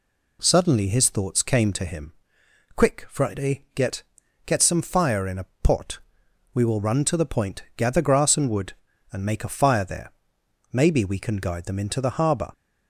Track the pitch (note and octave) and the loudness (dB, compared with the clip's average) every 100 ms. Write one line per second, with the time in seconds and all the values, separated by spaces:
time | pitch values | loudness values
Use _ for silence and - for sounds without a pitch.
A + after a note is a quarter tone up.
0 | _ _ _ _ - E3+ F3+ A#2 G2 A#2+ | _ _ _ _ 2 4 4 2 2 2
1 | - - F#2+ - - B2+ G#2+ F#2 F#2 D#2+ | 2 0 -2 -4 0 2 2 0 -8 -8
2 | D2 _ _ _ _ _ _ - A#3 - | -12 _ _ _ _ _ _ 2 2 2
3 | - - B2+ F#2+ C#3 C3+ _ - B2+ - | -16 -4 -4 -2 -4 -4 _ -4 -2 -4
4 | _ _ _ _ - D3+ - E3+ - F#3 | _ _ _ _ -4 0 2 2 0 0
5 | E3 G#2 F#2+ F#2 F#2+ _ - B2+ - - | 2 0 -2 -6 -10 _ 2 2 -2 -16
6 | - _ _ _ _ A#2+ A#2 G#2+ G#2 B2+ | -16 _ _ _ _ -2 0 0 0 0
7 | C#3+ E3 D#3+ - G2 - - - A#2 D3+ | 0 0 0 -2 -4 -6 -18 -4 0 2
8 | C#3 C3+ D3 - C#3 G#2 F#2+ - _ _ | 2 2 2 2 0 -2 -4 -14 _ _
9 | _ G2 G2+ G#2+ G2+ - C#3 A#2 F#2 - | _ -6 -4 -4 -8 0 2 2 -2 -8
10 | - _ _ _ _ _ _ A#2+ D#3+ D3 | -12 _ _ _ _ _ _ 2 4 2
11 | F#2+ G2 - G2+ F#2+ F2 F2 G2 G2+ - | 0 -4 -4 -4 -4 -6 -6 -4 -4 -2
12 | B2+ - D#3+ B2 - - _ _ | -4 0 0 0 -4 -10 _ _